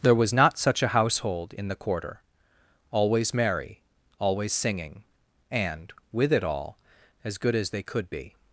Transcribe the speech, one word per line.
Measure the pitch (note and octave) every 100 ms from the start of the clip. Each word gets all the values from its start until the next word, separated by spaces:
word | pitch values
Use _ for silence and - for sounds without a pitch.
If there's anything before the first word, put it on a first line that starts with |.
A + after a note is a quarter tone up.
"There | C3
was | A#2 A2
not | A#2+ D3+ -
such | - -
a | A#2+
household | A#2+ A2 - A2 F2 F2 -
in | G2+
the |
quarter, | G2 - F2 D2 - _ _ _ _ _ _ _
always | A2 G#2 A2+ A#2
merry, | A#2+ A2+ F2 C2+ - _ _ _ _
always | G2+ G2 G#2
singing, | - A#2+ F#2+ D#2 F2+ _ _ _ _ _
and, | B2 F#2 D#2+ F2 - _
with | A2 C#3+
it | C3+
all, | F2 C#2+ C#2+ - _ _ _ _
as | G#2+ G2+
good | B2
as | A2+ G2
they | G#2
could | - A#2+ F#2
be. | D2 C2 _ _